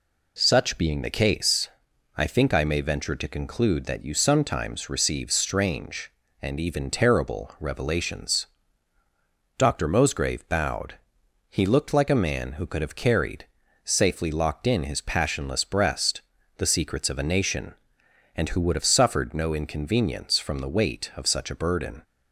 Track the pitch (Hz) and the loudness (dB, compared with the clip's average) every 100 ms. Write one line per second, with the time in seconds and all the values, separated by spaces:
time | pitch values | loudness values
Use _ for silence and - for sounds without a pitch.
0 | _ _ _ - - 123 - - 82 73 | _ _ _ -2 4 4 2 0 0 0
1 | 60 - 110 - - - - _ _ _ | -4 2 2 2 0 0 -4 _ _ _
2 | _ - 80 - 135 80 76 73 71 71 | _ -4 0 4 4 4 4 2 0 -2
3 | - 69 76 73 71 - 117 76 65 58 | -2 -4 -4 -6 -6 0 2 2 -2 -6
4 | 69 76 - 151 147 64 55 58 - 69 | -4 0 4 4 2 -2 -4 -8 -6 -2
5 | - 71 60 - - 95 98 76 - - | 0 -2 -2 -2 0 0 0 -2 -8 -12
6 | - _ _ _ 69 71 85 76 67 - | -14 _ _ _ -6 -4 -2 -2 -4 2
7 | 117 101 65 52 53 - 73 67 67 87 | 4 4 2 -6 -8 -8 -6 -4 0 0
8 | - - - - - _ _ _ _ _ | -2 -8 -2 -2 -4 _ _ _ _ _
9 | _ _ _ _ _ - 127 - 78 101 | _ _ _ _ _ 0 0 2 2 4
10 | 139 - 67 60 _ 82 73 57 - - | 4 2 -2 -2 _ -2 0 -4 -8 -16
11 | _ _ _ _ _ - 95 131 - 147 | _ _ _ _ _ 0 4 4 4 0
12 | 139 135 85 67 64 73 87 80 76 - | 4 2 2 -2 -4 -6 -6 -4 -4 0
13 | 123 110 73 - - _ _ _ - - | 2 2 0 -6 -18 _ _ _ -4 2
14 | 98 - 82 78 80 - 123 113 69 71 | 2 2 -2 0 0 0 0 0 -2 -4
15 | - 87 80 - 69 65 - 98 98 - | -2 -2 0 -2 -4 -4 -2 2 2 2
16 | - - _ _ _ - 95 - 76 69 | -4 -4 _ _ _ -4 0 0 0 -4
17 | - 67 71 92 92 71 95 - _ _ | -4 -2 0 2 2 -4 -6 -16 _ _
18 | _ _ _ - 80 92 87 73 - - | _ _ _ -4 0 2 2 2 2 4
19 | 123 76 60 73 80 78 73 76 76 117 | 4 2 -4 -4 -2 -2 -4 -6 0 0
20 | 98 53 - - - 69 67 87 95 58 | 0 -4 -4 -4 -2 -6 -2 0 0 -2
21 | - - - 69 - - 82 87 62 57 | -12 -6 -2 -2 -4 -4 -2 -2 -4 -10
22 | _ _ _ | _ _ _